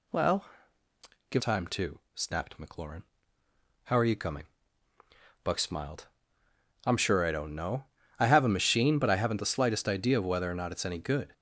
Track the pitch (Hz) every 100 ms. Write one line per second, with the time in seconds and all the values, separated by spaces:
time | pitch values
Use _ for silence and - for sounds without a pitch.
0 | _ 170 156 196 - - _ _ _ _
1 | - _ _ 131 123 104 85 - 90 71
2 | _ - - 82 - - 78 - 78 80
3 | - _ _ _ _ _ _ _ - 123
4 | 117 110 - 143 92 _ _ _ _ _
5 | - - - _ - 85 - 80 71 -
6 | - _ _ _ _ _ _ _ - 117
7 | - 95 85 78 76 76 87 135 - _
8 | _ - 120 147 127 95 - 117 131 151
9 | 110 95 110 107 104 - 123 107 - 98
10 | 113 127 92 90 90 90 87 85 92 87
11 | - 135 - _